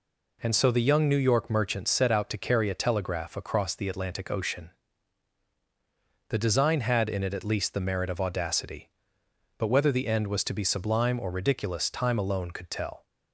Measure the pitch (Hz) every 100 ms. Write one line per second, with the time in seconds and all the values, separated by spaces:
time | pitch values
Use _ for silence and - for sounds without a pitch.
0 | _ _ _ _ 117 110 131 120 117 151
1 | 151 139 131 120 - 107 104 101 92 -
2 | 123 107 104 - - 120 107 92 - 110
3 | 95 85 82 - - 107 95 - 98 92
4 | 92 90 - 101 - - 85 _ _ _
5 | _ _ _ _ _ _ _ _ _ _
6 | _ _ _ 110 113 110 147 160 117 120
7 | 107 101 95 95 104 107 - - 92 92
8 | 92 90 92 87 85 - - 76 - _
9 | _ _ _ _ _ _ 110 131 147 127
10 | - 110 104 101 - 104 98 - 101 110
11 | 120 123 95 92 104 131 98 85 - -
12 | 123 117 98 98 90 - 87 - 85 -
13 | _ _ _